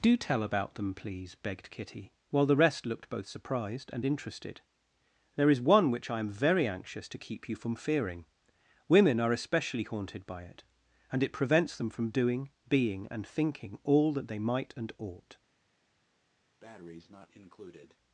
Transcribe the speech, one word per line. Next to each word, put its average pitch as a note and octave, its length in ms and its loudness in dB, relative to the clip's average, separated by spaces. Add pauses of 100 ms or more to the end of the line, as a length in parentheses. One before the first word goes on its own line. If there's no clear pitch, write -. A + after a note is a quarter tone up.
"Do A#3+ 160 6
tell B2+ 240 -2
about G#2 340 -2
them, G2 200 -2
please," F#2 400 -10
begged - 340 -8
Kitty, - 420 -12 (200)
while C#3+ 160 4
the C#3+ 80 6
rest D3+ 320 4
looked - 220 -6
both G#2+ 180 -6
surprised A2 680 -6
and A#2+ 100 -4
interested. - 600 -6 (760)
"There C#3+ 140 6
is C3+ 100 6
one E3 300 6
which A#2+ 200 -2
I A2+ 100 -4
am G#2+ 100 -4
very C#3+ 360 2
anxious F#2+ 440 -6
to - 80 -12
keep - 320 -10
you G#2+ 60 -2
from A#2 200 -4
fearing. G2+ 480 -2 (640)
Women D#3+ 320 6
are A#2 120 2
especially A#2+ 520 -2
haunted G2+ 420 -8
by F2+ 180 -10
it, - 200 -20 (480)
and C3 100 0
it C3+ 120 -2
prevents D3 420 2
them A#2 140 -4
from A2+ 180 -4
doing, B2 420 0 (200)
being, A2 400 0
and G#2+ 160 -8
thinking C#3 580 -4
all D3+ 300 4
that C3+ 140 -6
they G#2+ 100 -6
might A#2+ 400 -2
and A2+ 200 -6
ought. - 380 -12 (2750)